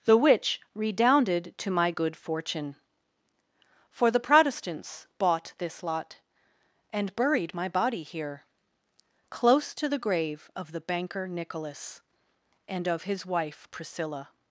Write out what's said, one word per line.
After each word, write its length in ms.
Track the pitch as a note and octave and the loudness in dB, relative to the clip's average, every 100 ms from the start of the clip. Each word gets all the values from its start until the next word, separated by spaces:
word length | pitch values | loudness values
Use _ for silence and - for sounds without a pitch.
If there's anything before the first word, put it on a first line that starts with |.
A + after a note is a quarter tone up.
The 120 | - A3+ | 6 6
which 440 | D4 A#3 - - _ | 8 6 2 -6 _
redounded 800 | G#3+ A3 G3+ A#3+ C#4+ G#3+ F3 F3 - | -6 -4 2 4 6 4 0 -2 -8
to 100 | G3+ | -2
my 220 | F3+ F3 | 0 0
good 260 | E3 D#3+ D#3+ | 0 -2 -2
fortune. 600 | - D#3+ D#3+ D#3+ D3 C#3 _ _ _ _ _ _ _ _ _ _ _ | -6 -6 -4 -6 -8 -10 _ _ _ _ _ _ _ _ _ _ _
For 200 | - A#3 | 0 2
the 100 | A#3 | 2
Protestants 880 | B3 D4+ D4 - - D#3 - - - _ | 6 6 6 0 -8 -8 -10 -16 -20 _
bought 360 | F#3 E3 - - | 2 2 -2 -8
this 260 | E3+ - | -8 -6
lot, 340 | E3+ D#3+ - - _ _ _ _ _ _ _ | -6 -6 -8 -20 _ _ _ _ _ _ _
And 220 | G#3 G3+ - | -4 -4 0
buried 380 | C4+ C#4+ E3 | 0 0 -2
my 140 | F3 F#3 | -6 -2
body 360 | F3+ A#3 A3 | 0 0 -2
here, 420 | D#3 D#3+ D3+ C#3+ _ _ _ _ _ _ _ _ _ | -8 -6 -6 -8 _ _ _ _ _ _ _ _ _
Close 440 | - A#3+ C#4 - | 2 6 6 2
to 160 | - D4 | -6 -4
the 100 | C4+ | -2
grave 500 | A3 F3 D#3+ D3+ - | 0 0 0 -6 -12
of 160 | - D#3 | -12 -10
the 100 | D#3+ | -10
banker 460 | - F3 F3+ G3 F#3 | -4 -4 -4 -6 -6
Nicholas, 760 | F3 E3 E3 D#3 C#3+ - - _ _ _ _ _ _ - | -6 -6 -8 -8 -10 -14 -16 _ _ _ _ _ _ -8
And 200 | F#3 F3 | -4 -2
of 160 | E3 | -4
his 220 | F#3+ G3 | -4 -6
wife 420 | F#3 F3 D#3 - - | -2 -4 -4 -10 -18
Priscilla. 580 | - E3 - D#3 C#3+ C#3 _ _ | -14 -12 -6 -6 -6 -12 _ _